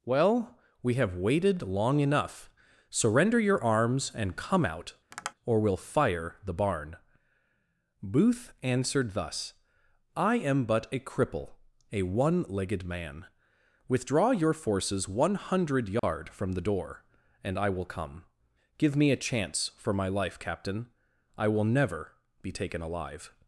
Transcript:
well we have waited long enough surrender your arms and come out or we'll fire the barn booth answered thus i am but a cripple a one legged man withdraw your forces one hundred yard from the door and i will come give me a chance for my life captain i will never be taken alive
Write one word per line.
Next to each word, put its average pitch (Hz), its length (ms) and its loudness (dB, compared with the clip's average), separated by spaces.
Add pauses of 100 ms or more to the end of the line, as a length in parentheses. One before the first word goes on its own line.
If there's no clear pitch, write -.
well 190 540 2 (240)
we 123 140 0
have 110 200 0
waited 165 460 2
long 104 380 0
enough 143 500 0 (400)
surrender 160 480 4
your 202 240 2
arms 117 520 2
and 101 220 -2
come 185 280 0
out 82 300 -6 (520)
or 113 140 4
we'll 104 160 4
fire 87 680 -2
the 95 100 -6
barn 82 420 -2 (1040)
booth 170 500 2 (120)
answered 127 480 0
thus 87 420 -8 (600)
i 208 220 2
am 139 260 2
but 110 280 0
a 135 60 -4
cripple - 540 -4 (400)
a 101 100 0
one 135 420 2
legged 98 400 -4
man 85 420 -10 (640)
withdraw 151 440 2
your 160 220 2
forces 98 540 -2
one 143 280 0
hundred 143 520 0
yard 90 420 -2
from 95 220 -4
the 90 140 -4
door 98 380 -4 (400)
and 95 120 -4
i 101 140 0
will 90 160 -4
come 78 380 -10 (540)
give 147 180 2
me 147 160 4
a 120 100 0
chance - 540 -4
for - 180 -2
my 95 140 0
life 95 320 -2
captain 98 480 -8 (500)
i 110 80 0
will 107 200 2
never 110 500 0 (260)
be 95 80 -6
taken 87 320 -6
alive 82 520 -8 (140)